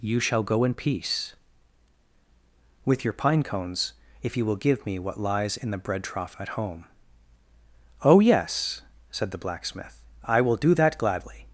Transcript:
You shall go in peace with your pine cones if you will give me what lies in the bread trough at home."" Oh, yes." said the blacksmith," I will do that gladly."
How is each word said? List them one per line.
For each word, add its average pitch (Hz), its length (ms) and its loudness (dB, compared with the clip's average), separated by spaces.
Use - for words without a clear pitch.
You 113 160 0
shall 117 220 0
go 110 220 2
in 123 100 2
peace - 640 -4
with 135 180 2
your 113 100 -2
pine 151 300 2
cones 92 500 -6
if 120 120 -4
you 117 120 0
will 107 100 0
give 135 300 0
me 95 120 -4
what 92 220 -6
lies 101 380 -2
in 113 140 -4
the 98 60 -4
bread 95 260 -4
trough - 360 -8
at 98 200 -8
home."" 85 260 -6
Oh, 165 160 10
yes." 208 600 2
said 101 180 -4
the 92 140 -10
blacksmith," - 560 -10
I 117 160 2
will 120 160 2
do 165 180 4
that 156 220 4
gladly." - 580 -4